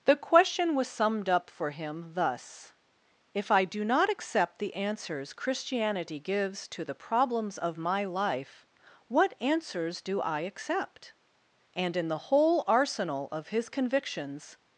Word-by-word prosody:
The 280 - +8
question 345 +2 +5
was 260 -3 +1
summed 215 -4 0
up 180 -1 +3
for 155 -3 -5
him 160 +2 -9
thus: 180 - -3 0.6
"If 205 +2 -3
I 195 -2 +7
do 210 +4 -5
not 295 - +4
accept 220 - 0
the 205 - -5
answers 195 -9 -5
Christianity 215 - -2
gives 195 +4 -3
to 165 - -7
the 140 -3 -7
problems 230 -4 0
of 170 -1 -3
my 185 +5 0
life, 185 -8 -3 0.4
what 335 +10 +4
answers 210 - -1
do 195 +1 -2
I 150 -2 -1
accept?" 315 - -5 0.6
And 180 -1 -1
in 170 -2 0
the 155 - -5
whole 310 +2 +6
arsenal 200 - +2
of 155 0 -7
his 230 +2 -2
convictions 250 - -3
200 Hz, 145 wpm, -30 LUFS, 170-260 Hz, 0.6 s, The